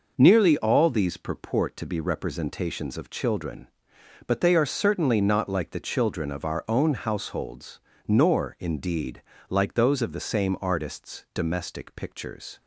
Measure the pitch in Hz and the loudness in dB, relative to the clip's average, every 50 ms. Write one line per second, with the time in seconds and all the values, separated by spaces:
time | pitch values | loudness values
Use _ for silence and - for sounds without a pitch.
0 | _ _ _ - 127 170 214 233 208 175 151 - - 110 120 139 165 165 113 110 | _ _ _ 8 8 10 10 8 6 6 4 4 4 2 4 4 4 4 2 2
1 | 98 87 - - _ - 80 - - - - 113 87 71 _ - - 69 87 82 | 0 0 -2 -4 _ -8 -8 -8 -6 -2 0 0 0 0 _ -8 -8 -4 -4 -4
2 | 76 87 80 - - 87 73 85 78 71 - - 92 85 - - 76 71 - 80 | -2 -2 -4 -2 -4 -6 -4 -4 -6 -6 -4 -4 -4 -4 -4 -6 -8 -8 -8 -10
3 | 71 - - - - 120 110 92 76 69 57 50 58 _ _ _ _ _ _ _ | -12 -12 -8 -4 -2 -2 -2 -2 -4 -8 -10 -10 -18 _ _ _ _ _ _ _
4 | - - - - - - 120 - - 175 180 165 151 - - - - 196 208 196 | -20 -20 -20 -20 -2 -2 -2 2 4 4 4 4 2 0 -2 0 0 0 2 2
5 | 165 131 120 107 98 101 107 104 - - 95 95 85 - - 87 - - - 131 | 2 2 4 4 4 4 2 2 0 0 -2 -2 -2 -4 -6 -8 -8 -4 -2 0
6 | 120 110 87 90 76 71 71 71 80 78 78 82 - - 113 123 151 160 135 101 | 0 0 0 -2 -4 -4 -4 -4 -4 -2 -4 -4 -2 -2 0 0 2 0 0 -2
7 | - 110 107 101 - - - 82 67 60 62 62 - - - _ _ _ _ _ | -2 -4 -4 -4 -6 -6 -6 -6 -6 -6 -10 -14 -16 -20 -20 _ _ _ _ _
8 | _ - 104 113 151 185 156 101 73 62 - _ - 85 80 73 71 92 85 80 | _ 2 4 4 4 4 2 0 -2 -4 -8 _ -4 -4 -4 -2 -2 -2 -2 -2
9 | 71 64 - - _ _ - - - _ 92 98 101 - _ - 117 131 143 131 | -4 -6 -8 -12 _ _ -20 -20 -10 _ 0 0 0 0 _ 2 2 2 2 0
10 | 123 90 76 85 - - - 107 98 95 95 - 101 92 92 80 76 73 - - | -2 -4 -4 -8 -6 -2 -2 0 0 0 -2 -2 -2 -2 -2 -2 -2 -6 -10 -12
11 | _ - - - _ _ _ - 85 82 87 90 - - - 80 - - _ - | _ -18 -18 -18 _ _ _ -4 -2 -2 -2 -4 -6 -8 -10 -12 -12 -12 _ -10
12 | - - _ - - 65 50 50 - - - _ _ | -10 -10 _ -10 -12 -12 -12 -12 -16 -18 -18 _ _